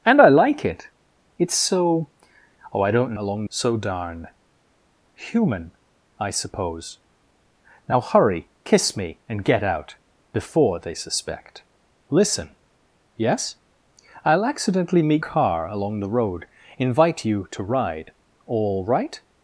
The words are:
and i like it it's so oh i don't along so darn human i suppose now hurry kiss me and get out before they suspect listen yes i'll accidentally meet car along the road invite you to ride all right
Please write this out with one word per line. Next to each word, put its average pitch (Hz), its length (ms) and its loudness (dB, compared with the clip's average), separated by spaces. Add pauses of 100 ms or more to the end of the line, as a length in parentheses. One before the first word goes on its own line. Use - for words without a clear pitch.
and 269 160 8
i 202 80 10
like 208 360 4
it - 240 -6 (480)
it's 175 180 0
so 170 540 0 (640)
oh 104 80 0
i 101 100 2
don't 120 240 0
along 104 340 -6
so 117 280 -2
darn 87 500 -8 (880)
human 110 580 -2 (460)
i 101 120 -4
suppose 87 680 -6 (880)
now 123 140 2
hurry 110 480 0 (160)
kiss - 300 0
me 87 320 -8
and 101 160 -6
get 107 200 2
out 85 320 -4 (360)
before 107 480 0
they 85 140 -10
suspect - 720 -10 (480)
listen 175 440 0 (600)
yes 127 380 -2 (680)
i'll 170 220 2
accidentally 185 560 0
meet 151 240 2
car 92 500 0
along 104 320 -4
the 98 100 -4
road 104 360 -2 (320)
invite 151 460 2
you 104 280 0
to - 100 -10
ride 95 500 -4 (340)
all 104 380 -2
right 147 380 -2 (220)